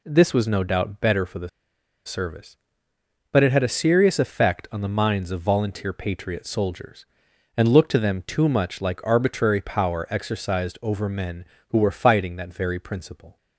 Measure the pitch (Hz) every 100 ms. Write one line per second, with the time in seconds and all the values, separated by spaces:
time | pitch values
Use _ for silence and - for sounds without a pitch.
0 | - 147 175 127 110 101 90 92 92 101
1 | 113 101 90 92 87 _ _ _ _ _
2 | - - 90 80 - _ _ _ _ _
3 | _ _ _ 139 139 139 123 - 160 175
4 | 196 - 131 - 107 - - 104 101 104
5 | 107 101 90 92 85 101 104 - 101 -
6 | 104 92 - 85 - - 95 87 - -
7 | _ _ _ _ _ - 113 139 160 131
8 | 107 92 - - 156 120 90 - 95 92
9 | - 117 127 - 113 101 - - 92 85
10 | - 107 - 113 - 92 90 - 113 101
11 | 101 98 90 85 - _ _ 110 104 -
12 | 127 107 90 87 90 - 92 90 - 98
13 | - - - _ _